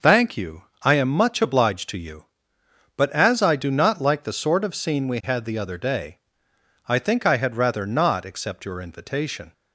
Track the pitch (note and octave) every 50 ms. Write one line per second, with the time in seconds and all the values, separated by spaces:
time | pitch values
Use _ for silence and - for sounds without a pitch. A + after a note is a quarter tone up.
0 | - D3 F#3+ A#3 A#3+ - - A#2+ F#2+ D#2+ D#2+ F2+ - _ _ _ - C#3 D3 C#3+
1 | C3 C3 C#3 E3 A3 A#3+ A#3 - - B2 C3 C3 A#2 G#2+ F#2+ F2+ - - - F#2
2 | E2+ D#2+ D#2 D#2 _ _ _ _ _ _ _ _ _ _ _ _ _ _ _ -
3 | C#3 C#3+ - D3+ F3 A3+ B3 A#3 G#3+ F3 D#3 C3+ C3+ C#3+ C3+ C3+ D#3+ - C3+ D#3+
4 | C3 C#3 D3+ D3 _ C#3+ C3+ - - D3+ E3 F#3+ G#3 G3 D#3 - - E3+ D3+ C#3
5 | C3+ C3 B2 A#2 - C3 B2+ B2 A2+ A2+ A2 A2 G#2 G2+ F2+ E2+ - C3 C#3 G#2
6 | D2+ D2+ - _ _ _ _ _ _ _ _ _ _ _ _ _ _ - A#2+ C3
7 | - - A#3 B3 - F#3 C#3+ A2+ B2+ B2+ A#2 A2+ B2 B2 A2+ A2 G2 G2+ A#2 C#3+
8 | E3+ E3 A2+ F#2 - F#2 - - - G#2+ F2+ _ - G2+ F#2 F2+ F2+ E2 D#2 -
9 | - - - C#3 D#3 D3 - - F2 E2 _ _ _ _